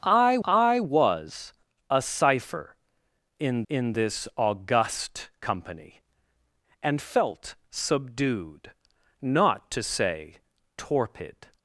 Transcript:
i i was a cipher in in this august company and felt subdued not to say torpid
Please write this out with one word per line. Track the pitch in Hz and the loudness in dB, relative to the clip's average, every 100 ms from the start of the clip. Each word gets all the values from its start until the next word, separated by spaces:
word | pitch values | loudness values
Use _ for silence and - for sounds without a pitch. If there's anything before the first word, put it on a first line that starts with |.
i | 190 226 247 254 | 4 4 6 2
i | 185 202 233 240 | 2 4 4 2
was | 180 151 120 82 78 - - _ _ _ _ | 2 4 4 2 -6 -14 -18 _ _ _ _
a | 135 | 0
cipher | - - 143 135 - - - _ _ _ _ _ _ _ | 0 2 2 2 -2 -12 -12 _ _ _ _ _ _ _
in | 143 120 107 | -4 -2 -2
in | 139 120 | -4 -2
this | 110 110 - - - | -2 -2 -4 -10 -2
august | 107 101 95 120 110 - - - - _ | -2 -2 0 0 2 -4 -10 -14 -16 _
company | - 95 87 82 78 _ _ _ _ _ _ _ _ _ | -6 -6 -6 -16 -18 _ _ _ _ _ _ _ _ _
and | 147 143 | -4 -4
felt | - 254 147 - - - _ | 0 0 0 -4 -16 -18 _
subdued | - - 143 131 120 139 110 80 73 - _ _ _ _ _ | -10 -2 -2 -2 -2 -2 -2 -6 -14 -20 _ _ _ _ _
not | 131 143 196 104 _ | -2 2 2 0 _
to | - | -6
say | 110 - 98 80 78 - _ _ _ - | -4 0 -2 -2 -12 -20 _ _ _ -18
torpid | - 143 113 - 82 _ - _ | -2 -2 -2 -6 -16 _ -20 _